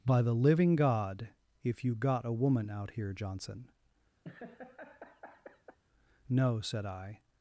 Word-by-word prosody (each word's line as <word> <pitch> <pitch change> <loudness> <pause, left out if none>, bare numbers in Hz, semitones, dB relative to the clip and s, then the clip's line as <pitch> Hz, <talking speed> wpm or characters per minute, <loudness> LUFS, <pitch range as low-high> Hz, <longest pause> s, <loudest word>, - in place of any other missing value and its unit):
By 125 -1 +4
the 120 0 +1
living 160 +8 +5
God 110 -8 0 0.3
if 120 +1 -4
you 125 -1 0
got 125 +1 -1
a 115 - -3
woman 120 -3 +1
out 100 0 -9
here, 100 -4 -7
Johnson!" 95 +5 -10 2.6
"No," 125 -3 +2
said 105 -1 -5
I. 95 +2 -11
115 Hz, 120 wpm, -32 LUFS, 105-130 Hz, 2.6 s, living